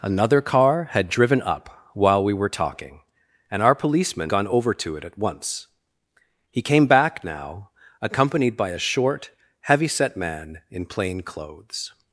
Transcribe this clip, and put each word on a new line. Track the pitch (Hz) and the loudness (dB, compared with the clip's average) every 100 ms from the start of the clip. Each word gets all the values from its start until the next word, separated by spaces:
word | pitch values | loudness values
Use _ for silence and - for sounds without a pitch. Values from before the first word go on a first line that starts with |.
Another | 101 95 110 143 | -2 0 4 2
car | 139 131 135 160 160 | 4 4 4 2 -2
had | 104 90 | -2 0
driven | 117 120 135 | 2 2 2
up | 98 76 - - _ | 0 -6 -8 -20 _
while | 101 98 98 | 2 4 4
we | 98 | 2
were | 101 101 | 0 -4
talking | - 78 - 69 71 _ _ _ _ _ | -2 -4 -4 -18 -20 _ _ _ _ _
and | 101 | 4
our | 117 143 | 4 4
policeman | 151 151 185 - 80 | 2 0 0 -4 -2
gone | 101 101 | -2 2
over | 120 120 | 0 0
to | 101 85 76 | -2 -6 -8
it | |
at | 80 - | -12 -4
once. | 104 73 - - - _ _ _ _ _ _ _ _ | -4 -4 -10 -10 -14 _ _ _ _ _ _ _ _
He | 127 | -6
came | 113 147 135 | 2 4 6
back | 135 156 - | 6 4 -4
now, | 90 76 71 90 101 _ _ _ | -10 -10 -10 -14 -18 _ _ _
accompanied | 113 - 139 160 123 110 | -4 0 0 2 0 0
by | 95 | -6
a | 87 | -4
short | - - 127 139 - _ _ _ | -4 0 0 -2 -12 _ _ _
heavy | - 143 156 | 0 2 2
set | - 135 95 | -2 -2 -2
man | 87 78 78 80 _ | -6 -6 -12 -16 _
in | 92 90 | -10 -8
plain | - 92 92 | -4 -4 -4
clothes. | 87 - 76 78 104 - - _ _ | -10 -12 -14 -16 _ -14 -14 _ _